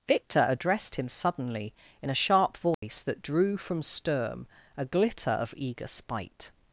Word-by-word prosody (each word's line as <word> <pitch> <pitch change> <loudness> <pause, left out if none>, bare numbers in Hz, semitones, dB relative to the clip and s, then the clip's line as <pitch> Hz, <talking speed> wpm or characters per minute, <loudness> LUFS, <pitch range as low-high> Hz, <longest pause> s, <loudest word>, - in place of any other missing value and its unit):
Victor - - +2
addressed 180 - 0
him 135 - -5
suddenly, 125 - +1 0.3
in 140 - -7
a 135 - -3
sharp 190 +6 +3
voice 160 -11 0
that - - -7
drew 185 +7 0
from 175 -4 -7
Sturm 125 - -1 0.3
a 140 - -5
glitter 190 - +1
of 115 -1 -4
eager 130 -3 -8
spite. - - +1
145 Hz, 150 wpm, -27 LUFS, 125-180 Hz, 0.3 s, sharp